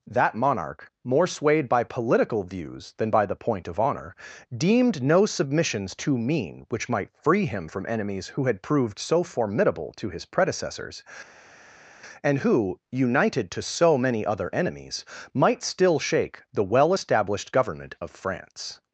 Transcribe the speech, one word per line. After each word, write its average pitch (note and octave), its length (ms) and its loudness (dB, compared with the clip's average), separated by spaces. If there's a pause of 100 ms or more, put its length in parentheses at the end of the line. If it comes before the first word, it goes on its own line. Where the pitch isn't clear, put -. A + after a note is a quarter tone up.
That B2 260 2
monarch, G#2+ 580 -2 (120)
more C#3 240 2
swayed D3+ 420 2
by B2 140 4
political B2 600 0
views E2+ 540 -10
than A2 140 -2
by G#2+ 160 4
the F#2+ 80 -2
point G2 320 -4
of F2 120 -4
honor, A2+ 360 -2 (360)
deemed F#3+ 520 2
no E3+ 240 6
submissions C#3 680 -2
too C#3+ 240 0
mean A2+ 520 -4
which - 200 -4
might G#2 260 -4
free G3 300 2
him F#2 220 -6
from F#2+ 180 -8
enemies G2+ 440 -4
who C3+ 160 -4
had A#2 180 -2
proved B2+ 340 0
so E3 240 2
formidable A2 760 -2
to G#2+ 120 -6
his E2+ 160 -10
predecessors, - 760 -4 (1200)
and C#3+ 160 2
who, B2 400 2 (100)
united C3 640 0
to A2 100 -6
so E3 340 2
many A#2+ 300 0
other F#2+ 260 -2
enemies, D2 540 -6 (300)
might F3+ 260 4
still F3+ 380 2
shake - 420 -2 (100)
the A2 120 0
well C#3 320 4
established G#2 580 0
government D#2+ 480 -2
of E2+ 100 -10
France. - 680 -10 (140)